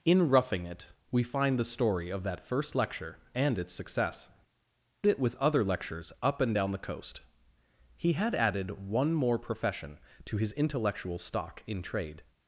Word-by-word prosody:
In 175 -3 +6
Roughing 130 -9 +5
It 85 0 -12 0.2
we 125 0 +4
find 135 +1 +1
the - - +3
story 110 -7 +2
of 95 0 -4
that 95 -3 -3
first - - -2
lecture - - -2 0.2
and 130 -5 +2
its 90 0 -4
success. 90 - -1 0.7
It 205 -9 +5
with 125 -1 +1
other 145 -2 +4
lectures 85 -3 -3
up 140 +2 +1
and 115 -4 +2
down 100 -1 +2
the 95 - -3
Coast. - - -7 0.7
He 170 0 +1
had 215 +8 0
added 100 -3 0
one 130 +9 +2
more 125 -6 +3
profession 75 -8 -4 0.3
to 105 - -3
his 110 0 0
intellectual 110 - -1
stock - - -3
in 100 -4 -4
trade. 80 -4 -5
115 Hz, 170 wpm, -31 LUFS, 95-135 Hz, 0.7 s, In